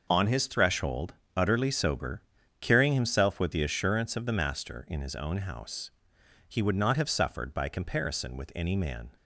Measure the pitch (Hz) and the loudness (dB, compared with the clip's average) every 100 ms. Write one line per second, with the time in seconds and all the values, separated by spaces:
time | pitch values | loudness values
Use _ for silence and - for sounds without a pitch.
0 | _ 90 101 131 - - 90 - 73 62 | _ 4 4 0 0 2 2 2 -2 -4
1 | 85 - _ - 92 117 135 135 - 67 | -6 -10 _ 0 2 2 0 0 0 0
2 | 64 62 _ _ _ _ - 120 143 135 | -6 -8 _ _ _ _ 4 6 6 2
3 | 117 - 101 - 87 80 73 - 98 107 | 2 4 2 2 0 2 0 0 0 0
4 | 113 117 120 107 71 71 - 58 - 80 | -2 -4 -2 0 -2 -4 -10 -12 -6 -6
5 | 67 57 73 95 92 58 - - - _ | -4 -6 -4 -4 -6 -10 -12 -12 -14 _
6 | _ _ _ - _ - 104 95 104 131 | _ _ _ -20 _ -2 0 2 2 2
7 | 147 - 78 - 64 - 69 - - 151 | 0 0 0 -2 -6 -4 -4 -4 -4 -4
8 | - - 64 64 67 - 85 98 80 58 | -4 -6 -8 -8 -8 -4 -2 0 -2 -6
9 | 57 _ | -12 _